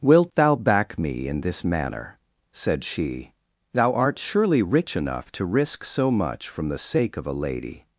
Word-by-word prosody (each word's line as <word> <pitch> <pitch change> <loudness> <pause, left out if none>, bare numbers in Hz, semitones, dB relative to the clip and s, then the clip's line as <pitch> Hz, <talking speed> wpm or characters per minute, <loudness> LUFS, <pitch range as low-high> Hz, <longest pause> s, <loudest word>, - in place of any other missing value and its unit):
"Wilt 165 +5 +7
thou 150 -1 +6
back 105 -4 +2
me 70 -5 -3
in 70 +1 -3
this 90 +2 -4
manner?" 85 -3 -3 0.3
said - - -2
she. 65 0 -5 0.4
"Thou 120 0 +4
art 130 +3 +1
surely 205 - +3
rich 155 - +1
enough 65 -3 -4
to 95 - -4
risk 140 - 0
so 130 -2 +1
much 100 -10 -1
from 75 -1 -5
the 70 - -4
sake - - 0
of - - -7
a 70 - -3
lady." 70 -3 -6
100 Hz, 180 wpm, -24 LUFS, -, 0.4 s, Wilt